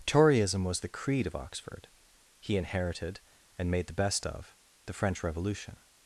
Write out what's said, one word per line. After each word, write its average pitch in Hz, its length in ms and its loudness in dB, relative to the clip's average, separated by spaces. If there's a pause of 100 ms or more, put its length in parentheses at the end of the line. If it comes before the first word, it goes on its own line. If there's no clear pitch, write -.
Toryism 113 580 6
was 90 160 -2
the - 80 -6
creed 135 400 -2
of - 80 -6
Oxford; - 520 -10 (520)
he 104 180 0
inherited, 90 640 -4 (380)
and 90 120 -2
made 90 180 0
the 85 60 -12
best 98 320 0
of, - 300 -8 (300)
the - 80 -10
French 95 300 0
Revolution. 87 540 -4 (280)